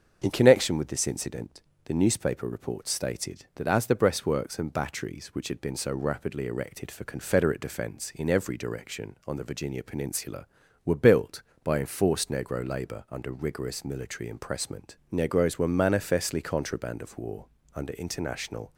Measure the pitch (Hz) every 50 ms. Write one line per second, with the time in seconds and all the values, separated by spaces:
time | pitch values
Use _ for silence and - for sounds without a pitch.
0 | _ _ _ _ - 98 - - 120 123 131 123 - - 87 78 73 - - -
1 | - 73 60 - - - - 60 58 - _ - _ _ _ _ _ - 78 82
2 | 92 101 - - - 71 62 - - 60 58 57 - - - - - - - -
3 | - 64 60 - - 50 50 - - _ _ - 76 80 95 117 113 - 123 -
4 | 110 95 85 - - 87 76 69 - - - - 82 76 - - 69 69 - -
5 | - 52 50 - - - _ - - - 65 - - 71 65 - - - 67 67
6 | 69 73 71 - - 78 71 71 65 60 58 64 - - - - - - - -
7 | - - - - - - - 92 85 78 - - - 71 - - 58 57 50 -
8 | - - - - 78 80 87 98 - - 64 57 62 58 57 55 - - - -
9 | 53 50 50 _ _ - 73 69 62 - 69 - 73 69 65 64 - - - 71
10 | 69 67 - - - 62 50 50 - _ _ _ _ _ _ _ _ 82 82 71
11 | - 120 95 65 - - - - _ _ _ _ _ 78 76 73 69 - - -
12 | 101 90 78 - - - 71 65 64 - 65 62 62 64 67 65 64 - 57 55
13 | - _ 64 65 62 65 64 65 76 76 - - 64 64 64 - - 69 69 65
14 | 64 - - - 58 58 57 58 - - 69 - - - 50 50 - - - _
15 | _ _ - 87 82 80 - 90 87 85 - - 87 82 87 90 92 95 101 101
16 | - - 90 87 - - - 82 - - - 76 71 - - - - 60 58 57
17 | 57 - - - 57 57 52 50 - _ _ _ _ _ _ 73 69 71 - -
18 | 87 85 - - 87 69 60 - - - - 57 53 - _